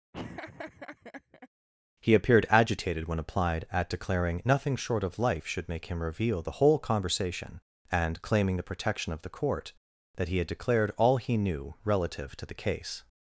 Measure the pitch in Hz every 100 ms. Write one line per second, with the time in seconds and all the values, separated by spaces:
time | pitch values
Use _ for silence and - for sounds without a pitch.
0 | _ - - - 320 - 294 - 285 294
1 | - 277 _ - - _ _ _ _ _
2 | - 107 - 117 - 110 117 101 - 80
3 | 82 82 78 98 87 82 - 90 87 90
4 | - 90 87 87 117 139 147 127 - 113
5 | 92 - 120 82 - - 85 82 - 87
6 | 82 80 117 90 80 - 143 156 - 110
7 | 92 - 92 - - 87 _ _ _ 90
8 | 82 82 - 110 98 90 - 92 113 -
9 | - 80 - - 147 80 - _ _ _
10 | _ - 87 90 82 87 - 117 104 -
11 | 117 131 - 113 101 76 69 - 104 101
12 | 85 - 69 - - - 104 87 - -
13 | - _